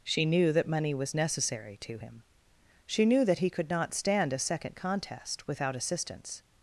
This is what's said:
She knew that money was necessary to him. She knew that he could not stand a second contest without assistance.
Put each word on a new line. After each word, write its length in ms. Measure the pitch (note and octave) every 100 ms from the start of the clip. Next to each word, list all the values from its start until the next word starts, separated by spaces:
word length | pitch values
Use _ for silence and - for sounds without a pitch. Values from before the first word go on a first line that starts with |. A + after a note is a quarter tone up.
She 220 | - -
knew 260 | D#3+ F3 E3+
that 140 | D#3 -
money 260 | D#3+ D3+
was 200 | C#3 C3+
necessary 640 | D#3 D#3 - - A#2 G#2+ G2+
to 160 | - A2+
him. 260 | A#2 A2+ _ _ _ _ _ _ -
She 180 | -
knew 200 | A3 C4
that 140 | A#3 E3+
he 120 | F3+
could 180 | - D#3
not 240 | E3+ D#3+
stand 400 | - G3 G3+ D3+
a 60 | C3
second 360 | - E3+ -
contest 720 | - F#3 G3 - - - - -
without 300 | C#3+ C3+ C3
assistance. 680 | - F3 - - - - _ _